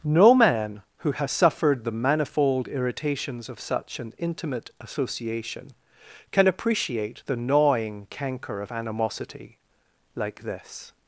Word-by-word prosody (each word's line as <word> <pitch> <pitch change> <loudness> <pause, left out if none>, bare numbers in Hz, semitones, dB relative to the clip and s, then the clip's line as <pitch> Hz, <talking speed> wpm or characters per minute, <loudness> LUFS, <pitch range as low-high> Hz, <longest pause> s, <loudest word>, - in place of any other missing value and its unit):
No 170 +10 +9
man 110 - +4 0.2
who 150 - 0
has 140 -1 -3
suffered 145 -4 +4
the 115 - -2
manifold 135 +1 +1
irritations 130 -2 -3
of - - -11
such - - -4
an 115 -1 -8
intimate 165 - -5
association 115 -1 -5 0.6
can 195 -1 +5
appreciate 150 - 0
the 135 - 0
gnawing 120 -5 +2
canker 130 -7 -6
of 100 - -9
animosity 115 -1 -5 0.6
like - - -5
this. - - -9
130 Hz, 120 wpm, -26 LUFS, 115-150 Hz, 0.6 s, No